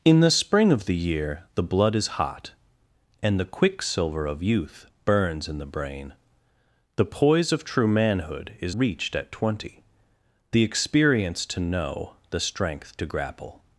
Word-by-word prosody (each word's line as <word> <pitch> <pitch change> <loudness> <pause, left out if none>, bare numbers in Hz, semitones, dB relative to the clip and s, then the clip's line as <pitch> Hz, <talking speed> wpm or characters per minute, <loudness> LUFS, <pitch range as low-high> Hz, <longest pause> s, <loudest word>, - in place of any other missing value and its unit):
In 160 0 +9
the 165 0 +7
spring 205 +6 +5
of 110 -10 +1
the 90 - +1
year 80 -2 -3
the - - 0
blood 95 +5 +2
is 105 -3 -1
hot, - - -4 0.7
and 100 -3 +1
the 95 - -1
quicksilver 80 - 0
of 75 +1 -6
youth 110 +3 -2 0.2
burns 90 -7 +1
in 75 -2 -8
the 70 0 -12
brain. 70 -2 -8 0.8
The - - +3
poise 155 +3 +3
of 160 -1 0
true 120 -4 +1
manhood 105 -5 0
is 90 +1 -5
reached 115 - -1
at - - -5
twenty, 110 -1 -5 0.7
the 115 0 +6
experience 110 - +2
to - - -6
know, 85 -6 -4 0.2
the - - -3
strength - - -4
to - - -5
grapple. - - -8
100 Hz, 155 wpm, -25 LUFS, 80-120 Hz, 0.8 s, In